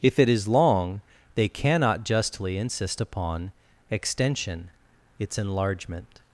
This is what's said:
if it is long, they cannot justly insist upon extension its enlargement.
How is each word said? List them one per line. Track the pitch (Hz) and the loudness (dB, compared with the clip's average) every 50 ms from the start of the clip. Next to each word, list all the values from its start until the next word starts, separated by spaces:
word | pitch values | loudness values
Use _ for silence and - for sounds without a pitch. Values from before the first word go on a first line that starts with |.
if | - 131 - - | 4 4 6 6
it | 135 117 | 6 6
is | 120 110 98 | 4 2 2
long, | 107 113 135 165 156 110 92 90 90 95 104 _ _ _ _ _ _ _ | 2 4 4 6 6 4 4 0 -2 -6 -8 _ _ _ _ _ _ _
they | 117 110 | 0 0
cannot | 101 - - - 143 160 170 143 113 101 95 110 | 0 -2 0 0 2 2 4 2 2 2 0 -2
justly | - 113 110 110 - - - 101 92 92 | 0 0 0 0 -2 -6 -6 -4 -4 -2
insist | 95 110 123 - - 101 92 - - | -2 -4 -4 -4 -6 -6 -6 -4 -6
upon | 113 - - 101 90 85 82 82 87 95 - _ _ _ _ _ _ _ | -6 -6 -4 -6 -4 -4 -4 -4 -6 -8 -12 _ _ _ _ _ _ _
extension | 110 101 - - - - 127 135 143 - - - 85 82 87 90 _ _ _ _ _ _ _ _ _ | -6 -4 -4 -6 -2 0 0 0 0 -2 -4 -8 -8 -10 -12 -16 _ _ _ _ _ _ _ _ _
its | - 107 - - | -8 -8 -6 -4
enlargement. | - 104 101 98 98 98 98 98 90 - - 87 87 110 _ - - _ _ | -4 -4 -2 -2 0 0 0 -2 -4 -6 -10 -10 -10 -12 _ -20 -20 _ _